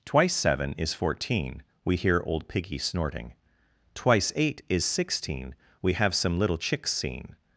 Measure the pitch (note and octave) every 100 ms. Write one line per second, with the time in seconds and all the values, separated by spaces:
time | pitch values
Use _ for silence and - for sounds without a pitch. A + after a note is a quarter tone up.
0 | - C#3 F3+ - - C#2 C#2 - D#2+ -
1 | E2+ - - A#2 C2 C#2 - _ - F2+
2 | G2 F2 - D#2+ - G2+ E2+ C#2 - F#2
3 | D#2 C2 A#1 - _ _ _ _ _ -
4 | B2 A2 - D3+ D3+ - _ F2+ - -
5 | F3+ - - C2+ C2 - _ _ F#2 F2
6 | G#2 - F2+ F2 G2+ D#2+ - D3+ - -
7 | C#2 B1+ - - _